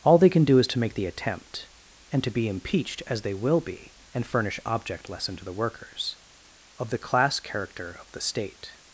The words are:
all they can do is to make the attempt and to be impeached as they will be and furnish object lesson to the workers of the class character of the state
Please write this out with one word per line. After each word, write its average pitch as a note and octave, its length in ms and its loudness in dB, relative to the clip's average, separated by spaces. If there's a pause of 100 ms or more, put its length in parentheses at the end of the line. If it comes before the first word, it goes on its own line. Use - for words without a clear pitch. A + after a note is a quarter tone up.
all D#3+ 140 8
they F3+ 120 8
can E3 160 6
do C3+ 120 8
is B2 100 6
to - 120 -2
make A2+ 160 -2
the G2+ 100 -2
attempt - 600 -8 (440)
and C3+ 120 0
to B2 60 -4
be A2+ 180 -2
impeached G2+ 600 -4
as A2 140 -4
they G2+ 120 -6
will C3 260 2
be - 340 -10 (200)
and A#2+ 120 -2
furnish G#2+ 380 -2
object A2+ 460 -6
lesson F#2 260 -8
to - 80 -16
the F#2+ 100 -10
workers - 640 -6 (640)
of A#2 120 -6
the B2 80 -4
class C3 420 0
character F2+ 600 -10
of - 120 -20
the B2+ 80 -12
state - 540 -6 (200)